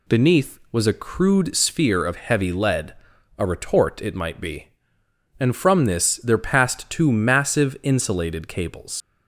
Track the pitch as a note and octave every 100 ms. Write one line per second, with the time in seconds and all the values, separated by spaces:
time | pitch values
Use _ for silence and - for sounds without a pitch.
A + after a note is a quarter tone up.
0 | _ A#2 C#3+ E3+ C3 - _ A#2 A2 G2+
1 | - - F#3+ G3 F3 - - - C#3 F#2
2 | E2 F2 - A2+ F#2 F2 G#2 E2 D#2 -
3 | - _ _ - G2 E2+ - F#3+ D#2+ -
4 | G#2+ F2+ E2+ - E2 D2 - _ _ _
5 | _ _ _ - B2+ A#2 F#3 F#3+ A#2+ F2
6 | - - A#2+ A2 - C3+ B2 - - -
7 | D#3 A2 A2+ C3 C#3+ D3+ C#3 - C#3+ C3
8 | - F#2 E2+ E2 D#2+ - E2 - - -
9 | _ _